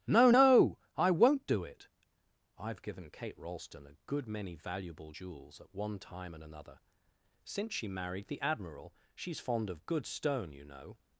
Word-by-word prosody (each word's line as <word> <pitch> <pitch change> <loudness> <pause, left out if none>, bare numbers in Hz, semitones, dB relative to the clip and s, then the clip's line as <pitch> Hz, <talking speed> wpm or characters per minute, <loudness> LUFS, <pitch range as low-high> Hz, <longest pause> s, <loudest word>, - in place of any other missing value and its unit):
No, 245 +3 +8
no! 260 +1 +8 0.2
I 185 - +4
won't 255 - +5
do 95 -5 0
it. - - -16 0.7
I've - - -8
given - - -10
Kate - - -10
Ralston 70 - -11
a 70 +1 -23
good 145 -3 -4
many 105 -5 -7
valuable 80 -2 -9
jewels 75 -4 -13
at 100 - -22
one 105 0 -6
time 90 -2 -12
and 80 0 -14
another 75 -1 -16 0.7
since 210 +2 -5
she 110 - -3
married 95 +1 -7
the 145 - -8
Admiral 120 - -4 0.2
she's 170 -3 -7
fond 115 -5 -3
of 80 -4 -11
good 155 -6 -2
stone, 130 - -3
you 70 +1 -17
know. 70 -1 -16
95 Hz, 170 wpm, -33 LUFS, -, 0.7 s, No